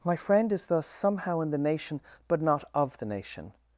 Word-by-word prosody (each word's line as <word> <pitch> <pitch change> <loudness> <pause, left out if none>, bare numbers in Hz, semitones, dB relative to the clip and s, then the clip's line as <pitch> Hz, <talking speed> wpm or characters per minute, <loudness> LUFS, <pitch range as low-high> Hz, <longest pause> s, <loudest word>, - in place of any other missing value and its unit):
My 175 0 +2
friend 205 +6 +3
is 195 -3 0
thus 165 -3 +1
somehow 195 -4 0
in 155 -1 -2
the 150 - -1
nation 150 0 -1 0.3
but 170 -2 +2
not 150 -3 +3
of 145 -1 0
the - - -7
nation. 100 -2 -7
160 Hz, 205 wpm, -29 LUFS, 145-180 Hz, 0.3 s, friend